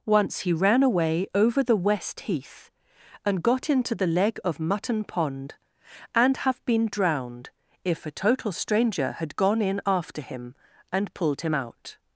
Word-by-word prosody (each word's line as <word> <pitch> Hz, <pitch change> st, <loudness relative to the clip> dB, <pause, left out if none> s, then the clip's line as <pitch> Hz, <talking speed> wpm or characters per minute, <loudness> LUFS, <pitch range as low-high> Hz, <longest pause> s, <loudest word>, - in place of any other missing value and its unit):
Once 210 Hz, -1 st, +3 dB
he 180 Hz, -, -1 dB
ran 195 Hz, +9 st, +4 dB
away 175 Hz, -7 st, +2 dB
over 230 Hz, +6 st, +4 dB
the 240 Hz, -3 st, +4 dB
West 205 Hz, -1 st, -1 dB
Heath, 155 Hz, -, -6 dB, 0.5 s
and 190 Hz, -4 st, 0 dB
got 255 Hz, +5 st, +1 dB
into 255 Hz, -4 st, +2 dB
the 195 Hz, -5 st, -1 dB
Leg 185 Hz, +6 st, +1 dB
of 175 Hz, -5 st, -2 dB
Mutton 210 Hz, +7 st, -1 dB
Pond, 140 Hz, -7 st, -4 dB, 0.6 s
and 250 Hz, +3 st, +5 dB
have 260 Hz, -1 st, -1 dB
been 225 Hz, -2 st, +2 dB
drowned 140 Hz, -, -2 dB, 0.3 s
if 170 Hz, -3 st, -2 dB
a 155 Hz, -, -6 dB
total 220 Hz, -, 0 dB
stranger 215 Hz, +3 st, 0 dB
had 160 Hz, -3 st, -7 dB
gone 205 Hz, +4 st, +3 dB
in 200 Hz, -1 st, 0 dB
after 180 Hz, -6 st, -1 dB
him 125 Hz, -1 st, -10 dB, 0.4 s
and 195 Hz, +2 st, -1 dB
pulled 155 Hz, -4 st, -2 dB
him 160 Hz, -2 st, -1 dB
out. 125 Hz, -5 st, -6 dB
195 Hz, 165 wpm, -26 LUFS, 160-225 Hz, 0.6 s, and